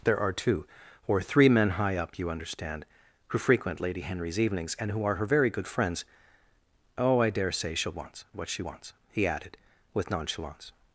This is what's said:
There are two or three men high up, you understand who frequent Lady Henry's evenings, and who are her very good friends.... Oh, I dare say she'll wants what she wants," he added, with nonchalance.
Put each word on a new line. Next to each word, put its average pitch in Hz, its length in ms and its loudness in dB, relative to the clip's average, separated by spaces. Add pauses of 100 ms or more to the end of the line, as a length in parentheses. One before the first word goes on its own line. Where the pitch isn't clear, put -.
There 110 160 2
are 98 140 0
two 98 320 0 (420)
or 98 140 2
three 139 280 8
men 110 220 6
high 95 260 0
up, 85 200 -4
you 85 120 -4
understand 80 560 -8 (420)
who - 100 -4
frequent 101 420 2
Lady 90 220 -2
Henry's 85 380 -4
evenings, 98 400 0
and 104 120 -2
who 107 120 -2
are 101 120 2
her 107 100 0
very 131 240 4
good - 180 -4
friends.... 90 380 -2 (920)
Oh, 127 220 4
I 113 100 4
dare 98 220 -2
say 82 240 -6
she'll 85 160 -2
wants 78 340 -14 (100)
what 87 120 -6
she - 140 -8
wants," 82 340 -10 (160)
he 104 160 0
added, - 320 -6 (360)
with 98 160 -2
nonchalance. 78 600 -6 (220)